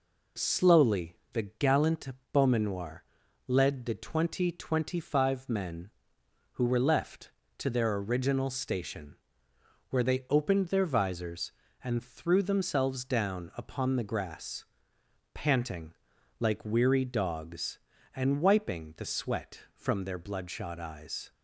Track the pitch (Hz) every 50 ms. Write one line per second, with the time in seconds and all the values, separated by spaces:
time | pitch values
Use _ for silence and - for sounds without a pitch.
0 | _ _ _ _ _ _ _ - - - - - 180 180 175 165 143 117 104 95
1 | 85 85 - _ _ _ _ 117 104 98 _ _ 143 131 135 143 151 160 165 160
2 | - 139 127 - _ _ - 143 135 131 123 110 107 104 95 90 87 80 78 80
3 | _ _ _ _ _ _ _ _ _ - 127 135 135 143 139 131 120 117 113 -
4 | - - - 160 165 165 - - 180 175 165 - - - 160 160 156 - - 170
5 | - - - 139 131 135 135 127 - - 117 104 95 87 85 82 90 104 _ _
6 | _ _ _ _ _ _ _ _ _ _ _ - 123 120 127 123 127 151 160 120
7 | - - - - - - _ _ _ _ _ - - 135 117 120 117 113 104 101
8 | 101 101 120 127 127 135 139 135 135 135 127 - - - 107 92 85 - - 80
9 | 73 73 - _ _ _ _ _ _ _ _ _ _ _ _ _ _ _ - 127
10 | 120 127 127 127 131 - 143 151 151 - 196 202 190 170 196 190 190 160 135 113
11 | 98 95 92 85 90 85 85 - - - _ _ _ _ _ _ - 123 120 117
12 | - - - - - 170 175 196 190 196 196 202 185 - - 143 131 135 131 131
13 | 127 _ 127 117 104 98 92 90 87 85 - - - - - - 131 131 135 123
14 | 110 101 113 104 95 87 80 - - - - - - _ _ _ _ _ _ _
15 | _ _ _ _ _ _ _ - - 151 135 123 123 - 98 85 80 80 - _
16 | _ _ _ _ _ _ _ _ 117 110 107 - - 107 107 117 123 131 135 135
17 | 131 127 123 110 95 87 82 80 80 80 85 - - - - _ _ _ _ _
18 | _ _ - 131 131 135 143 143 151 190 208 214 208 - 92 82 78 78 78 -
19 | 104 - - - - 127 120 85 - _ - - - _ _ _ - - 113 98
20 | 92 95 92 90 85 98 98 95 90 87 - - 104 87 85 82 85 80 78 78
21 | 78 76 - - - - _ _